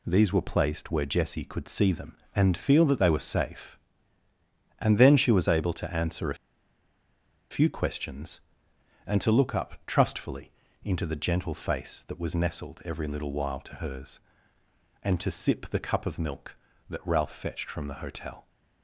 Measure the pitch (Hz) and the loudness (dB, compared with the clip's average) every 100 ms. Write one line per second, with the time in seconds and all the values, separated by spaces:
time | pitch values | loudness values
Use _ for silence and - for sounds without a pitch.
0 | - 92 101 92 - - 76 78 - 80 | 2 4 4 2 0 0 0 -2 -4 -2
1 | 71 87 82 - 71 - - - 98 85 | 0 0 0 -4 -6 -8 -6 2 2 2
2 | 76 - _ - 95 85 - 147 156 139 | -6 -16 _ 2 2 2 4 4 6 4
3 | 90 76 - 90 69 - - - _ _ | 4 4 2 0 -2 -6 -18 -20 _ _
4 | _ _ _ _ _ _ _ _ 110 107 | _ _ _ _ _ _ _ _ 2 8
5 | 131 143 - 101 87 82 78 - 80 82 | 8 8 6 4 4 2 0 -4 -4 -2
6 | 82 - 78 69 _ _ _ _ _ _ | -2 -2 -4 -6 _ _ _ _ _ _
7 | _ _ _ _ _ - 156 - 76 - | _ _ _ _ _ 0 0 2 -4 -2
8 | - 67 78 - _ _ _ _ _ _ | -8 -8 -8 -10 _ _ _ _ _ _
9 | - 101 - 113 127 98 - - - - | -2 0 2 2 2 -2 -6 -12 -2 2
10 | 127 - - 69 - _ _ _ 104 90 | 2 0 -8 -10 -12 _ _ _ -4 -2
11 | 82 78 - 87 85 78 - 69 - - | 0 -2 0 0 -2 -6 -2 -4 -4 -14
12 | - 76 85 87 85 - 76 78 85 80 | -10 -6 -2 0 0 -2 -10 -10 -8 -4
13 | 76 73 73 71 71 67 - 69 76 65 | -4 -4 -4 -2 -4 -4 -10 -8 -8 -8
14 | 67 - _ _ _ _ _ _ _ _ | -10 -12 _ _ _ _ _ _ _ _
15 | 101 90 98 - - 120 - 90 - 107 | -2 0 0 0 0 0 -2 -4 -2 -2
16 | 92 82 78 69 - - _ _ - 80 | -2 -4 -4 -4 -14 -20 _ _ -12 -8
17 | 90 80 76 - 82 - - - 73 69 | 0 0 0 -6 -8 -8 -10 -8 -8 -8
18 | 76 - 69 64 _ _ _ _ | -8 -8 -10 -14 _ _ _ _